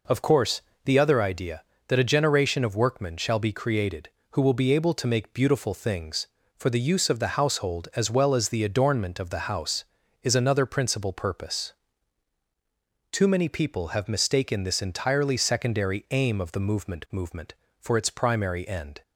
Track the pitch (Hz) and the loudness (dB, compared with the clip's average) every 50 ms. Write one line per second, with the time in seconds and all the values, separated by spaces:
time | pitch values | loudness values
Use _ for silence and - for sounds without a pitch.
0 | _ - 131 - - - 156 139 113 - - - _ _ _ _ _ 135 135 131 | _ 0 -2 0 4 4 4 6 6 2 -2 -6 _ _ _ _ _ 2 4 4
1 | 147 151 147 120 104 95 92 85 92 85 78 78 _ _ _ _ _ - 127 123 | 6 6 4 4 2 0 -2 -4 -6 -8 -8 -10 _ _ _ _ _ 0 2 2
2 | 127 110 143 151 151 156 147 143 143 135 - 143 123 110 95 104 120 127 - - | 2 4 2 2 4 4 4 4 2 2 0 0 -2 -2 2 2 0 0 0 -4
3 | 104 87 82 - - - 113 110 107 110 104 - - 120 110 107 104 98 90 76 | -10 -8 -6 -6 -2 -2 0 0 0 -2 -4 -2 -2 0 0 0 0 -2 -4 -8
4 | - - _ _ _ _ - 147 135 135 127 117 131 127 139 156 160 170 160 - | -14 -18 _ _ _ _ -2 2 2 2 2 4 2 2 2 4 2 0 -2 0
5 | - 123 117 113 101 _ _ - 131 139 143 - - 107 92 - - 117 101 87 | 0 0 0 0 -2 _ _ 0 2 2 2 2 0 -6 -6 -2 -2 -4 -2 -2
6 | 80 80 - - - _ _ _ _ _ _ _ - 135 117 120 120 147 185 180 | -6 -6 -8 -8 -8 _ _ _ _ _ _ _ -2 0 0 2 0 0 0 0
7 | - - 135 113 117 95 - - 143 139 - - - 92 87 85 85 - - 123 | 2 0 0 0 -2 -2 0 0 0 0 0 -2 -4 -4 -4 -6 -8 -6 -4 -4
8 | 110 101 113 131 139 143 135 123 107 - - 113 107 104 95 127 131 143 143 120 | -2 0 2 2 2 4 2 2 0 0 -2 -2 -2 0 2 2 2 2 2 0
9 | 98 90 90 - 95 87 - 85 - - 104 90 76 - - - - _ _ _ | -2 -4 -6 -8 -8 -6 -6 -6 -4 -4 -4 -4 -4 -4 -6 -6 -8 _ _ _
10 | _ _ _ _ - 127 117 131 123 135 139 139 135 - - 143 131 113 - 110 | _ _ _ _ -2 2 2 4 4 4 4 2 2 0 0 -2 -2 -2 -2 -2
11 | 98 98 92 - - 101 90 - - - - - - - _ _ _ _ _ _ | -4 -6 -6 -2 -4 -4 -4 -4 -8 -8 -6 -6 -6 -8 _ _ _ _ _ _
12 | _ _ _ _ _ _ _ _ _ _ _ _ _ _ _ _ _ _ _ _ | _ _ _ _ _ _ _ _ _ _ _ _ _ _ _ _ _ _ _ _
13 | _ _ - - 196 196 190 180 175 151 - - 156 - - 95 85 80 - 107 | _ _ 0 2 4 4 4 2 0 -2 0 -2 -2 -2 -2 -4 -4 -2 -2 -4
14 | 98 - 107 - - - - 135 131 - 117 101 92 92 - - 104 92 87 - | -2 -2 -2 -2 0 2 2 2 2 0 -2 -2 -2 -2 -2 -2 -4 -4 -6 -2
15 | - 127 135 143 147 139 131 113 - - 120 110 - 120 110 104 101 95 95 104 | -2 0 0 2 2 0 0 0 0 0 0 0 0 -2 0 0 0 0 -2 -4
16 | - _ 135 135 135 123 107 101 90 82 - 101 98 101 107 101 - - 90 78 | -4 _ 0 0 2 2 0 -2 -4 -4 -4 -2 0 0 0 -2 -2 -6 -10 -10
17 | - _ - 98 90 85 - 85 80 - - _ _ _ _ _ - - 120 113 | -10 _ -6 -6 -6 -6 -8 -12 -12 -14 -18 _ _ _ _ _ -4 0 0 0
18 | - - _ - - 120 117 110 101 92 90 90 - - 98 85 73 73 71 - | 0 -2 _ 0 0 0 2 0 0 -2 -2 -4 -6 -6 -6 -8 -8 -10 -14 -18
19 | _ _ _ | _ _ _